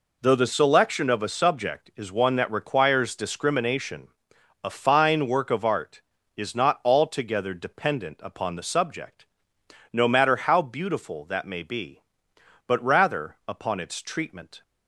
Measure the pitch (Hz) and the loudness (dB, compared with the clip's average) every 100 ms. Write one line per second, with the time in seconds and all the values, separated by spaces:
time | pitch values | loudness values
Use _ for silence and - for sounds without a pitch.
0 | _ _ 127 131 127 - 147 156 214 - | _ _ 2 4 2 2 6 6 4 0
1 | 139 120 104 - 170 147 98 71 _ - | 0 0 -2 0 0 0 -8 -8 _ -14
2 | 98 101 127 127 123 107 - 135 135 135 | -6 0 2 2 -2 -4 -2 2 2 2
3 | 117 - 104 - 147 143 117 135 - 71 | -2 -6 -8 -2 0 0 -2 -4 -6 -12
4 | 65 _ _ _ _ _ 98 - 135 147 | -16 _ _ _ _ _ -12 -2 2 4
5 | 156 156 131 131 127 113 110 98 - - | 4 2 0 -2 0 0 2 0 -4 -18
6 | _ _ _ - 104 120 135 - 123 135 | _ _ _ -10 -8 0 0 2 4 4
7 | 160 - 117 104 95 87 87 - 147 143 | 4 -2 -2 -4 -4 -8 -12 -4 -2 -2
8 | 85 73 95 - 92 87 - 165 175 82 | -8 -12 -18 -8 -6 -6 -4 -2 -4 -8
9 | - _ _ _ _ _ _ - _ 117 | -16 _ _ _ _ _ _ -20 _ 0
10 | 120 127 135 127 - 170 143 123 190 151 | 4 4 4 2 2 2 0 -8 -6 -6
11 | - 80 76 95 95 90 80 120 78 67 | -6 -12 -6 -8 -6 -10 -8 -10 -10 -16
12 | _ _ _ _ _ _ - 123 123 156 | _ _ _ _ _ _ -4 -2 2 2
13 | 190 95 76 _ - - 120 98 82 - | 2 -2 -10 _ -12 -8 -6 -6 -6 -12
14 | - - 160 90 82 - _ _ | -8 -8 -8 -14 -20 -20 _ _